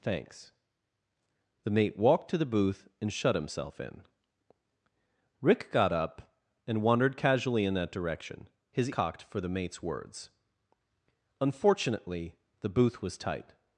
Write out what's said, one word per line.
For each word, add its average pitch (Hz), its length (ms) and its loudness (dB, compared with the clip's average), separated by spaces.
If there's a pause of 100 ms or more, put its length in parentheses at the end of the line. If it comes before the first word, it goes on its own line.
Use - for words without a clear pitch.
"Thanks." 78 500 -6 (1120)
The 107 80 -2
mate 107 240 2
walked 131 360 4
to 185 60 -2
the 143 160 -2
booth 98 340 0 (120)
and 104 140 -4
shut 120 220 0
himself 71 440 -6
in. - 260 -12 (1400)
Rick 165 300 2
got 101 200 4
up - 440 -4 (300)
and 110 160 -2
wandered 120 360 2
casually 127 480 2
in 95 100 0
that 87 160 -2
direction, - 580 -6 (220)
his 127 180 -2
cocked 87 320 -4
for - 200 -8
the 90 80 -4
mate's 90 340 -6
words. 60 480 -10 (1080)
Unfortunately, 123 960 0 (240)
the 107 80 -4
booth 120 320 2
was 92 160 -6
tight. - 360 -6 (240)